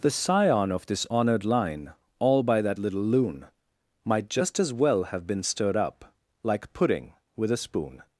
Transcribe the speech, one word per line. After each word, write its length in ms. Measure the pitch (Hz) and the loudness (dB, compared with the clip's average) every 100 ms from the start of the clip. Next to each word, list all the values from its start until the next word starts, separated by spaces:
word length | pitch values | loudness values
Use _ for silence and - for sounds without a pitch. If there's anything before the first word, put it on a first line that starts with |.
The 80 | 147 | 0
scion 600 | - - 190 202 113 95 | 0 0 4 4 4 2
of 160 | 92 - | -2 -2
this 180 | 101 - | -6 -2
honored 360 | 117 117 113 | 0 2 2
line, 480 | 101 120 92 76 71 - _ _ | 2 0 0 -6 -12 -18 _ _
all 240 | 127 135 | 2 4
by 160 | 123 110 | 4 2
that 180 | 104 101 | 0 -2
little 260 | 101 95 | -4 -2
loon, 440 | 107 127 117 69 69 _ _ _ _ _ | 0 2 0 -4 -18 _ _ _ _ _
Might 260 | 110 107 104 | -2 -2 0
just 300 | 127 - - | -2 -2 -2
as 120 | 175 | -2
well 320 | 120 147 101 | 2 2 2
have 220 | 90 95 85 | -2 -6 -4
been 160 | 98 | -4
stirred 340 | 92 - 101 101 | -4 -4 -2 0
up, 380 | 95 _ - _ _ _ | -4 _ -20 _ _ _
like 280 | 113 104 - | -4 -4 -6
pudding, 420 | - 165 82 62 _ _ | -2 0 0 -4 _ _
with 160 | - 110 | -6 -2
a 60 | 120 | -2
spoon. 480 | - 92 71 64 - | -4 -6 -6 -14 -20